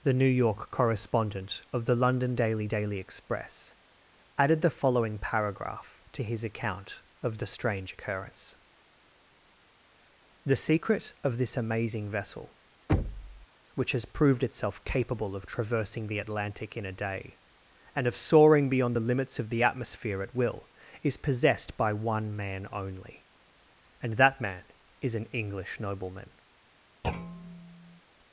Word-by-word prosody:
The 135 -4 +4
New 130 0 +5
York 115 -4 +1
correspondent 110 -4 0
of 120 -2 -2
the 125 - +4
London 125 +1 +3
Daily 110 -3 +1
Daily 105 -2 -2
Express 95 - -7 0.6
added 155 +3 +5
the 170 - +6
following 120 -7 +1
paragraph 105 -1 -4
to - - -3
his 115 +1 -3
account 100 -3 -6 0.2
of 115 -3 -3
the - - -5
strange 95 -6 -2
occurrence: 95 -2 -6 1.9
"The 135 - +5
secret 165 - +2
of 130 -4 0
this 125 0 0
amazing 115 -2 -1
vessel, 100 -1 -6 1.2
which - - 0
has 120 - 0
proved 135 -2 +3
itself 105 -5 -3
capable 115 -6 -2
of 95 -2 -8
traversing 110 -1 -2
the 105 -1 -2
Atlantic 105 0 -5
in 115 - -6
a 95 - -6
day, 95 0 -6 0.6
and 140 -3 0
of 120 - +2
soaring 155 -3 +9
beyond 130 -2 +2
the 115 -1 0
limits 130 +2 0
of 110 -2 -4
the 115 0 0
atmosphere 115 -5 0
at 110 - -12
will, 125 -1 -1 0.4
is 145 - +1
possessed 135 -5 +3
by 110 -3 +2
one 110 -1 -2
man 100 -1 -6
only, 95 -2 -9 0.7
and 115 -2 -3
that 135 +2 +7
man 95 -5 -5 0.4
is 125 -3 -2
an 110 0 -3
English 100 -6 -5
nobleman. 95 -2 -7
115 Hz, 135 wpm, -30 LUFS, 105-125 Hz, 1.9 s, soaring